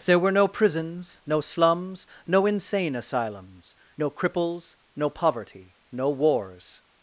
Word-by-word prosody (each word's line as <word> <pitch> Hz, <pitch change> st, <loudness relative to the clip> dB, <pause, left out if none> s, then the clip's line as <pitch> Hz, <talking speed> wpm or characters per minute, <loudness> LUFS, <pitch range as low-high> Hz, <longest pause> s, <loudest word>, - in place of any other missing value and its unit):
There 175 Hz, -1 st, +6 dB
were 195 Hz, +2 st, +3 dB
no 200 Hz, 0 st, +5 dB
prisons, 175 Hz, -3 st, 0 dB
no 155 Hz, 0 st, +1 dB
slums, 170 Hz, +4 st, +3 dB, 0.2 s
no 190 Hz, +3 st, +4 dB
insane 200 Hz, -7 st, +2 dB
asylums, 105 Hz, -7 st, -3 dB, 0.2 s
no 150 Hz, -2 st, -2 dB
cripples, 170 Hz, +1 st, -3 dB, 0.2 s
no 150 Hz, 0 st, -1 dB
poverty, 105 Hz, -, -3 dB, 0.2 s
no 130 Hz, +3 st, -1 dB
wars. 130 Hz, -11 st, -1 dB
165 Hz, 130 wpm, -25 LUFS, 125-180 Hz, 0.2 s, There